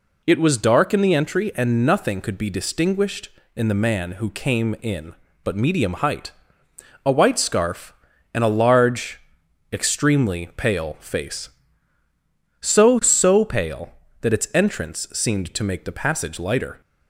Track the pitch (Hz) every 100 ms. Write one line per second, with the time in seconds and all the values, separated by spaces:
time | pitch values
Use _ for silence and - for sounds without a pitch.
0 | _ _ - 170 160 127 110 123 185 202
1 | 196 156 151 185 208 - 123 117 123 202
2 | - 95 - 95 107 92 - - 170 196
3 | 196 - - _ _ - 113 101 113 104
4 | 87 90 107 - 147 117 113 104 117 87
5 | 80 - _ _ - 95 131 190 98 90
6 | 147 98 - _ _ _ _ - - _
7 | 139 135 214 247 - 101 85 - - _
8 | _ _ _ 113 113 107 117 127 123 123
9 | - - _ _ _ _ _ 101 - -
10 | 147 143 113 87 85 - 120 90 80 -
11 | - 85 69 - - _ _ _ _ _
12 | _ _ _ _ _ _ - - 220 254
13 | - - 180 202 214 113 82 65 85 -
14 | _ _ 117 107 - 165 202 - 78 -
15 | - - - 101 87 - 101 92 - -
16 | 139 156 - - 87 131 67 - _ _